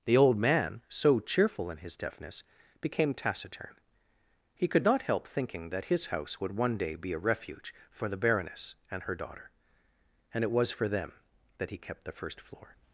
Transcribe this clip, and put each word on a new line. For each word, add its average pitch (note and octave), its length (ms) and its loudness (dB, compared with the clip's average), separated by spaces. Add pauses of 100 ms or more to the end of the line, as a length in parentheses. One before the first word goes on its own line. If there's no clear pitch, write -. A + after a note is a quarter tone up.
The A#2 120 8
old C3 200 8
man, A#2 520 2
so C#3 300 4
cheerful C#3 500 0
in D#2+ 80 -8
his E2+ 180 -8
deafness, - 480 -8 (380)
became D3 320 0
taciturn; - 640 -4 (800)
he F3+ 120 0
could D#3+ 160 4
not A#3+ 200 4
help - 240 0
thinking F2+ 420 -6
that F#2 160 -4
his - 220 0
house D#2 340 -6
would F#2+ 160 -4
one A#2 220 0
day E2 180 -2
be F2 180 -6
a D#2 40 -2
refuge F#2 560 -4 (160)
for G#2+ 200 -6
the F#2+ 80 -4
Baroness G2+ 580 0 (140)
and F#2+ 140 -6
her F#2 120 -4
daughter; - 360 -12 (840)
and A#2 100 0
it G#2+ 80 0
was A#2+ 200 2
for A2 160 0
them F#2+ 260 -2 (440)
that F2+ 120 -6
he - 80 -8
kept - 280 -12
the D#2 60 -6
first - 300 -8
floor. - 360 -20 (160)